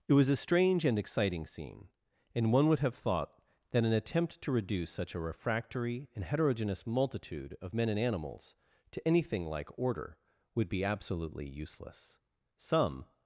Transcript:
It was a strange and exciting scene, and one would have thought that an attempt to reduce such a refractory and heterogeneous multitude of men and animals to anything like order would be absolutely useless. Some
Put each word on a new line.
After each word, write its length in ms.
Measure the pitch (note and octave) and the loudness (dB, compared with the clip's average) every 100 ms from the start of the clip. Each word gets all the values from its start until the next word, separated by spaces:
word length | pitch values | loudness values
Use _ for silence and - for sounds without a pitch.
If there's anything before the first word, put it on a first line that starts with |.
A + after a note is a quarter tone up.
| - | 6
It 60 | |
was 160 | C#3 C3+ | 6 6
a 60 | |
strange 480 | C#3 - F3 F#3 F3+ | 2 2 4 6 4
and 140 | D3 G#2+ | 2 0
exciting 480 | F#2+ - G2+ F2 | 0 0 0 0
scene, 440 | D#2 - C#2 G1+ G2 _ _ _ _ | -8 -10 -12 -12 -20 _ _ _ _
and 180 | A#2+ A2+ | 0 4
one 160 | B2 D#3 | 6 6
would 120 | D#3 | 4
have 160 | C3+ | 0
thought 480 | - A2+ F2 C#2+ _ _ _ _ | -2 -2 0 -2 _ _ _ _
that 160 | B2 | 2
an 80 | A2+ | 4
attempt 480 | A2 - E3 E3+ - | 2 0 -2 -2 -4
to 100 | - | -2
reduce 400 | B2 F#2+ G2 E2 | -2 0 -2 -2
such 240 | - F2+ | -6 -6
a 40 | F2 | -4
refractory 880 | E2 - B2 A2 - B2+ A#2+ A#2+ C#3+ | -6 -4 -4 -4 -4 -6 -4 -6 -10
and 100 | - | -10
heterogeneous 600 | E2 D3 D#3 A#2 G#2 F#2+ | -4 0 2 2 -2 -2
multitude 720 | - A#2+ C3+ G#2+ - D#2+ C#2 D2 | -2 0 0 -2 -8 -10 -10 -10
of 140 | F#2 | -6
men 160 | A2 A2+ | 0 0
and 100 | G#2 | 2
animals 560 | A#2+ F#2+ D2+ A1 - - _ _ _ | 0 -2 -6 -10 -16 -20 _ _ _
to 140 | - E3 | -4 2
anything 400 | E3+ - G2 E2 | 2 2 -4 -2
like 300 | D2+ C#2+ - | -6 -6 -4
order 420 | B2+ F#2+ - - _ _ _ | -2 -2 -8 -14 _ _ _
would 140 | - G#2 | -2 0
be 160 | F#2+ | 0
absolutely 640 | F#2+ G#2 - F2 D#2+ - C#2+ | -2 -2 -4 -4 -4 -6 -8
useless. 720 | C#2 D2 - - - - - _ _ _ _ | -8 -10 -12 -16 -16 -20 -20 _ _ _ _
Some 500 | - D#3+ G#2 C2 - _ | -2 0 0 -4 -14 _